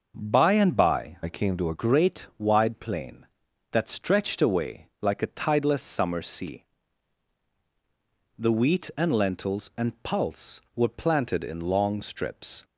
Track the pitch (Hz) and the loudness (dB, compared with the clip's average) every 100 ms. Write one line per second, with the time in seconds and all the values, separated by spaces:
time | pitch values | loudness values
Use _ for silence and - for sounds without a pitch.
0 | _ - 107 123 165 208 196 104 85 69 | _ -10 2 4 6 6 4 6 4 4
1 | 58 85 85 - 101 90 85 82 117 139 | -4 -8 -8 -2 -2 0 -2 0 2 4
2 | 180 - - _ 107 107 113 113 - 87 | 2 -2 -14 _ 2 4 2 -2 -6 -6
3 | 64 - - _ _ _ _ 95 - - | -6 -16 -20 _ _ _ _ -2 -2 -8
4 | - 202 - - 135 92 71 53 - _ | 0 0 0 0 2 2 -2 -10 -20 _
5 | 104 101 - - - 151 143 143 - - | -4 -2 -6 -4 0 2 2 0 -2 -2
6 | 90 85 - - 85 62 _ _ _ _ | -2 -2 -4 -6 -6 -12 _ _ _ _
7 | _ _ _ _ _ _ _ _ _ _ | _ _ _ _ _ _ _ _ _ _
8 | _ _ _ - 113 110 127 180 - - | _ _ _ -2 0 2 2 2 -2 -2
9 | 170 117 98 90 98 101 - - 120 - | 0 2 2 0 -4 -4 -6 -4 -4 -4
10 | - 202 95 - - - _ - 117 - | -6 -2 -2 -4 -10 -12 _ -2 -2 0
11 | 165 156 123 87 67 82 85 95 104 104 | 0 0 0 -4 -4 -6 0 0 0 -2
12 | - - 60 - - - - | -8 -6 -8 -6 -10 -10 -12